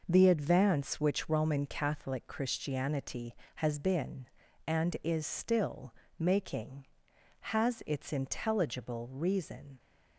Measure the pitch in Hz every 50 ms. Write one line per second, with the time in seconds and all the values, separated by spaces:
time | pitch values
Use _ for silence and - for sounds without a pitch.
0 | - - 170 185 185 185 180 151 147 143 170 180 202 208 175 143 139 - - -
1 | 147 151 143 - - - 160 151 156 160 151 139 143 - - - 147 147 151 -
2 | - 139 131 120 _ - - - 139 123 - - - 143 135 131 131 143 151 139
3 | - - - 123 120 117 - - - - _ - - 156 147 147 143 190 190 160
4 | 127 127 127 131 123 - _ - - _ _ - - - 160 160 165 175 - -
5 | - 165 165 160 151 - - - - - 226 233 180 123 - - 127 123 - -
6 | - _ - - 165 175 190 202 196 - - 123 107 120 131 139 135 _ _ _
7 | _ _ _ _ _ _ _ _ - - - 220 226 240 233 - - - 151 -
8 | - - 160 135 135 - - - - 220 220 220 165 123 - 127 117 - 120 117
9 | 117 123 131 135 160 185 196 196 156 - - 120 143 143 135 - _ _ _ _
10 | _ _ _